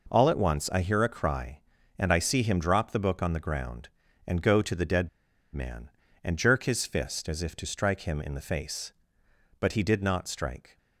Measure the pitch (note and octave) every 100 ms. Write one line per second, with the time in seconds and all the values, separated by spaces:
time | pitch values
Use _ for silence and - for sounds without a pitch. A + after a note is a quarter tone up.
0 | - A2 C#3 D#3+ F#2 D2 - F#2 F2+ G#2
1 | A#2 - D#2 C2+ B1 C#2+ _ _ _ -
2 | F#2 F2 - C3+ A2+ F2+ D#2+ F#2+ A2+ A#2
3 | G2 F2+ F2 E2 E2 C#2+ B1 A#1 - _
4 | _ _ - F2 A2 G#2 G#2 F2 E2+ F2+
5 | E2+ _ _ _ _ C#2 B1+ A#1 A1+ _
6 | _ _ - E2+ A#2 B2+ - A#2+ - -
7 | B1+ - - D#2 E2+ - - - G2+ F#2+
8 | - D2+ C#2+ C#2+ - D#2 - - - _
9 | _ _ _ _ _ _ G2 A2 G2 G#2+
10 | G2 F#2 - - C2 B1+ - _ _ _